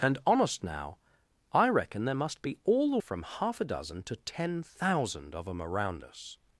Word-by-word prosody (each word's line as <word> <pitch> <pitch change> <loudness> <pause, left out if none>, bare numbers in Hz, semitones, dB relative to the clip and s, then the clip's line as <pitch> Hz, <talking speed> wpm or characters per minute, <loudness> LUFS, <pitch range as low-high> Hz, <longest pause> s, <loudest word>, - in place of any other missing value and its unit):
And 135 +1 +4
honest 235 - +5
now, 75 -5 -7 0.6
I - - +8
reckon 105 +3 +1
there 135 +1 +1
must 150 +3 -3
be 140 - -4
all 285 +4 +5
the 270 - +2
from 215 - -3
half 230 +3 -3
a - - +2
dozen 85 - -6
to 120 - -7
ten 170 - -4
thousand 140 - -1
of 85 +3 -8
'em 90 -3 -6
around 95 0 -2
us." - - -13
130 Hz, 190 wpm, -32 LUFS, -, 0.6 s, I